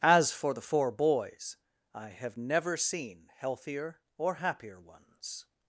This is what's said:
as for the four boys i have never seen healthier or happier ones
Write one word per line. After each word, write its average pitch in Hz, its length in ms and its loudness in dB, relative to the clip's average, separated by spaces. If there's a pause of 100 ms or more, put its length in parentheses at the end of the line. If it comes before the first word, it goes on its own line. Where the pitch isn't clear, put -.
as 165 280 8
for 139 240 -2
the - 60 -10
four 143 280 0
boys 120 680 0 (360)
i 107 160 -10
have 113 300 -8
never 160 400 0
seen 110 580 -6
healthier 143 640 -6 (160)
or 175 200 -2
happier 127 440 -6
ones - 680 -18 (220)